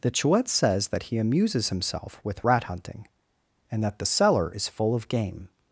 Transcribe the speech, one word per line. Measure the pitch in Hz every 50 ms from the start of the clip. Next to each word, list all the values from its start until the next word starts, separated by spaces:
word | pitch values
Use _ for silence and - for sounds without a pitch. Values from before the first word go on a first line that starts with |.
"The | - 123
Chouette | - - - 143 180 226 254 -
says | - - - 113 92 98 101 -
that | - 101 -
he | - 117
amuses | 113 110 110 127 175 214 220 - 123 107 -
himself | 98 92 87 - - - - - - - _
with | 107 98 - -
rat | 117 123 117 -
hunting, | - 90 95 - - - 104 107 _ _ _ _ _ _ _ _ _ _ _ _ _
and | 117 110 107
that | 104 98 _
the | 107
cellar | - - - 202 214 175 104 82 80
is | 90 104 - -
full | - - 110 110 120
of | 120 110 _
game." | - 117 107 95 82 80 92 - _ _ _ _